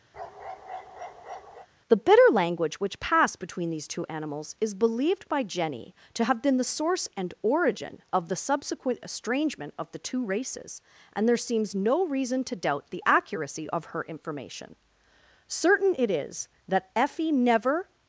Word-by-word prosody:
The 230 - +8
bitter 430 - +9
language 170 -1 0
which 200 -1 -4
passed 320 -6 +3
between 180 -2 -6
these 155 -2 -6
two 170 +1 -6
animals 155 -1 -8
is 220 -1 -1
believed 230 - 0
by 295 -4 0
Jenny 170 - -5 0.2
to 230 - +1
have 255 -1 +1
been 275 -2 +3
the 255 - +1
source 320 +8 -1
and 185 -3 -6
origin 305 +11 0
of 180 -2 0
the 190 - -3
subsequent 275 - -2
estrangement 245 - -3
of 165 0 -9
the 160 - -11
two 255 +10 -4
races, 250 - -5 0.3
and 210 +3 +1
there 240 - +5
seems 225 -3 -2
no 245 - +2
reason 260 -3 -2
to 245 - -6
doubt 145 -5 -2
the 180 - -9
accuracy 150 0 +1
of 170 -1 -4
her 165 - -6
information. 160 -2 -11 0.7
Certain 385 +1 +4
it 245 -2 +1
is - - -4 0.2
that 190 0 0
Effie 295 +7 0
never 255 - +3
230 Hz, 155 wpm, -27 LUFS, 170-275 Hz, 0.7 s, bitter